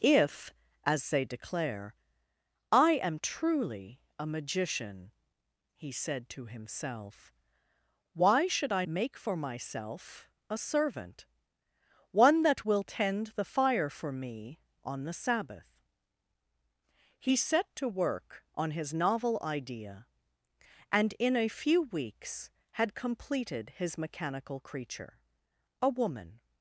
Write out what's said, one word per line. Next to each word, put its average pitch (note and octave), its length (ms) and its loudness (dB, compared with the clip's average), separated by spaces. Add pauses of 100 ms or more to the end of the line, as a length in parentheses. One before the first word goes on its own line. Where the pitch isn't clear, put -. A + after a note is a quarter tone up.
"If, B3 500 4 (340)
as D3+ 240 0
they C3+ 160 2
declare, A#2 680 -4 (800)
I D#4 220 8
am D#3+ 260 0
truly B2+ 800 -4 (160)
a D3+ 80 -4
magician," C#3+ 840 -4 (640)
he C#3+ 160 -10
said B2+ 400 -4
to B2+ 140 -10
himself, A2 880 -10 (800)
"why G#3+ 340 6
should C#4+ 240 0
I F#3 140 0
make F3 300 -2
for - 180 -4
myself B2 960 -8 (200)
a A3 80 -4
servant, A#3 680 -2 (840)
one C#4+ 320 8
that D4 240 4
will G3+ 180 2
tend G#3 440 -2
the G3+ 180 -4
fire B3+ 420 2
for C#3+ 240 -6
me B2 480 -8 (240)
on C3+ 200 -6
the E3 100 -6
Sabbath?" F3+ 680 -6 (1400)
He C4 200 2
set - 380 0
to C4+ 120 -2
work F3 560 -2 (100)
on D#3+ 180 -2
his D3 200 -4
novel A3 500 2
idea A#2+ 640 -6 (880)
and G#3+ 240 4
in B3 160 2
a A3+ 140 2
few D#4+ 360 2
weeks - 680 -8 (220)
had A3+ 220 -2
completed A#3+ 840 -4
his F3 180 -2
mechanical C#3 640 -6
creature, - 640 -12 (580)
a B3+ 80 4
woman. C3 540 -2 (180)